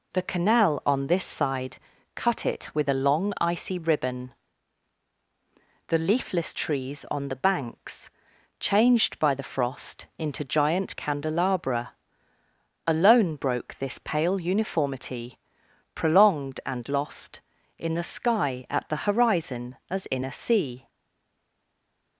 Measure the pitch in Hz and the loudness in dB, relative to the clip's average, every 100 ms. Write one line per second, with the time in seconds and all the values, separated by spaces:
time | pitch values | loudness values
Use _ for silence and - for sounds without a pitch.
0 | _ 185 - 180 180 240 190 143 - 139 | _ -4 -2 0 2 4 4 2 0 0
1 | 135 185 - - 139 131 131 - _ _ | 2 0 0 -2 -2 0 -6 -10 _ _
2 | _ - 240 233 135 - - 151 143 135 | _ -2 -2 0 -2 -4 -4 -2 0 2
3 | 139 156 202 - 170 175 - 180 160 151 | 2 2 0 0 0 0 -4 -4 0 0
4 | 131 127 127 _ _ _ _ _ _ _ | 0 -4 -10 _ _ _ _ _ _ _
5 | _ _ _ _ _ _ _ _ - 165 | _ _ _ _ _ _ _ _ -2 0
6 | 165 240 - 170 - - - 143 131 143 | 2 0 0 -4 -2 -6 -2 -2 -2 -8
7 | - 143 139 131 190 180 120 - - - | -6 -4 -4 0 0 0 -6 -10 -12 -12
8 | - _ _ _ _ _ - 202 240 240 | -12 _ _ _ _ _ 2 4 6 4
9 | - - 151 135 - - 123 139 - - | 2 0 0 0 -4 -2 -2 -2 -10 -12
10 | - - 156 - 139 160 147 180 - - | -18 -6 -4 -4 -2 2 2 0 -2 -6
11 | - 147 156 160 185 185 - 120 120 _ | -4 -2 -2 0 2 2 0 -2 -4 _
12 | _ _ _ _ _ _ _ _ - 160 | _ _ _ _ _ _ _ _ 0 4
13 | 190 240 180 151 139 123 - - 135 - | 6 6 4 0 0 0 -4 -8 -6 -6
14 | - 151 165 190 170 196 214 - 143 135 | -4 -2 0 0 0 0 0 0 0 -2
15 | - 123 120 - _ _ _ _ _ - | -6 -6 -8 -14 _ _ _ _ _ -2
16 | 160 170 208 156 139 131 - 123 120 139 | 4 6 6 4 -4 -6 -6 -6 -2 -2
17 | 151 - - - _ _ _ _ 165 165 | -2 -8 -12 -16 _ _ _ _ -4 -2
18 | 170 - 240 220 147 127 - 143 - - | -2 -2 0 0 0 -2 -4 -6 -2 -2
19 | - 202 240 180 - 120 123 131 _ - | 0 2 2 2 -2 -6 -8 -12 _ -6
20 | - 127 131 - - 226 139 123 _ _ | -4 -4 -4 -6 0 2 0 -8 _ _
21 | _ _ _ _ _ _ _ _ _ _ | _ _ _ _ _ _ _ _ _ _
22 | _ | _